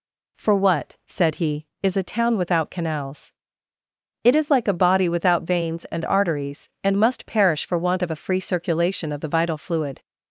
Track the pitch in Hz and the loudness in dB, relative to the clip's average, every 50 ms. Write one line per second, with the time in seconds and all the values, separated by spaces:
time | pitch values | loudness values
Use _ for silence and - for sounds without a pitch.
0 | _ _ _ _ _ _ _ _ - 214 208 196 190 196 170 143 - _ - _ | _ _ _ _ _ _ _ _ 0 2 2 4 4 4 2 2 -2 _ -16 _
1 | _ - - - 180 160 151 - 170 151 147 151 - _ _ _ - 190 180 196 | _ -18 -2 0 0 0 2 0 -2 -2 -2 -4 -8 _ _ _ -2 0 0 0
2 | 185 - - 226 233 240 233 202 180 - 180 165 151 - - 180 165 160 156 147 | -4 -2 -2 -2 0 0 0 0 0 0 0 0 0 -2 -4 -4 -4 -2 -2 -4
3 | 139 135 135 - - - _ _ _ _ _ _ _ _ _ _ _ _ _ _ | -6 -8 -10 -12 -16 -20 _ _ _ _ _ _ _ _ _ _ _ _ _ _
4 | _ _ _ _ _ 233 254 311 294 - 302 254 233 208 180 170 180 180 185 190 | _ _ _ _ _ 4 4 4 2 2 0 2 2 0 0 2 2 2 4 2
5 | 190 175 170 170 - 185 175 165 165 175 180 175 170 165 165 165 - - - 165 | 2 0 0 0 2 2 0 0 0 -2 -2 -2 0 -2 -4 -6 -8 -8 -6 -6
6 | 160 - 185 196 202 180 156 147 139 143 143 - - _ _ _ - 196 202 196 | -2 0 0 0 0 0 -2 -2 -4 -6 -8 -10 -16 _ _ _ -2 0 2 2
7 | 214 247 254 - - - - 220 202 180 156 - - - 180 170 170 180 180 185 | 2 2 0 -4 -14 -4 0 2 2 4 2 0 -2 -4 -2 -2 0 0 0 0
8 | 180 156 160 - - - 185 185 - - 190 170 - - 160 160 170 180 190 - | -2 -4 -4 -8 -2 -2 -2 -2 0 -2 -4 -2 0 -2 0 0 0 0 -2 -4
9 | - 151 147 143 - 147 160 165 170 170 160 151 - - 170 160 151 139 131 - | -4 -4 -4 -6 -4 -2 0 0 0 0 -4 -6 -4 -4 -2 -2 -2 -4 -6 -10
10 | _ _ _ _ _ _ | _ _ _ _ _ _